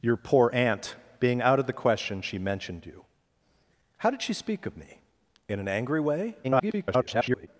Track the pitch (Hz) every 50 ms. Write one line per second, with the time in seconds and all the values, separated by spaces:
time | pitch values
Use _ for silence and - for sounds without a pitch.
0 | - 117 117 - - - 147 135 120 117 - 123 127 120 107 95 - - - -
1 | - - - _ 123 123 123 123 117 127 135 135 131 127 120 - - 123 110 101
2 | - - 104 95 92 - - 95 95 98 98 92 - - 90 85 82 85 73 -
3 | - _ _ _ _ _ _ _ _ _ _ _ _ _ _ _ _ _ _ _
4 | - 226 269 254 - - 202 - - - 214 - - - - 82 73 - - _
5 | _ _ _ _ _ _ _ _ _ - 104 101 98 98 98 107 120 135 151 160
6 | 147 151 147 160 202 233 214 - - 131 131 131 - 214 214 208 - - - 127
7 | - - - 113 - 123 127 - - - _